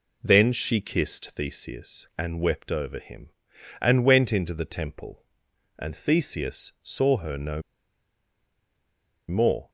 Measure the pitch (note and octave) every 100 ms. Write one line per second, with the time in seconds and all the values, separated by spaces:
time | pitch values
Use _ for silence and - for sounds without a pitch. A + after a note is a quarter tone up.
0 | _ _ - G2 A2+ B2 - A2+ - F#2
1 | D2 - - - C#2+ - - A#1+ - -
2 | - - E2+ E2+ E2+ D2+ - E2 C#2 C2+
3 | - A1 A#1+ _ _ - - - A#2 B2+
4 | B2 C3 C3 G#2 E2+ D#2+ D#2+ - D2+ -
5 | A1 - _ _ _ _ _ - D2+ D2+
6 | - E3 - F2 C2+ - - _ - -
7 | C3+ B2+ E2 C#2+ D2+ D2+ - _ _ _
8 | _ _ _ _ _ _ _ _ _ _
9 | _ _ - F#2 A#2 A#1+ -